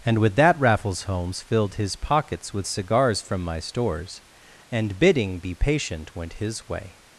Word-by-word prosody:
And 115 -1 +3
with 110 -2 +3
that 160 +4 +7
Raffles 105 -7 +2
Holmes 90 -1 -5
filled 105 -4 0
his 100 -3 -3
pockets 150 +1 -2
with 100 -3 -4
cigars 110 +1 +2
from 95 -4 -5
my 80 -1 -5
stores, 95 -7 -4 0.5
and 110 -5 -2
bidding 105 - +4
be 90 0 -7
patient 90 - -3
went 85 -1 -10
his 110 +1 -7
way. - - -9
105 Hz, 165 wpm, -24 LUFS, 90-115 Hz, 0.5 s, that